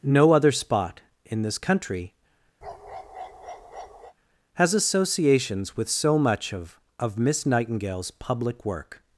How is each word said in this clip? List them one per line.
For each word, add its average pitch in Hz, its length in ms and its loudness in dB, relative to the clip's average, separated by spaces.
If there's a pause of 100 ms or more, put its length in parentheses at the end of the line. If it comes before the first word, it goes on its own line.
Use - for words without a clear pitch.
No 143 280 6
other 151 200 6
spot, 101 500 -2 (260)
in 110 160 -4
this 107 160 -4
country, 95 540 -4 (2500)
has 175 180 2
associations 143 1040 0
with 113 120 -4
so 151 280 0
much 123 380 0
of 85 260 -14 (180)
of 110 200 -4
Miss 135 260 0
Nightingale's 110 680 -2
public 120 540 -6
work. 90 380 -8 (160)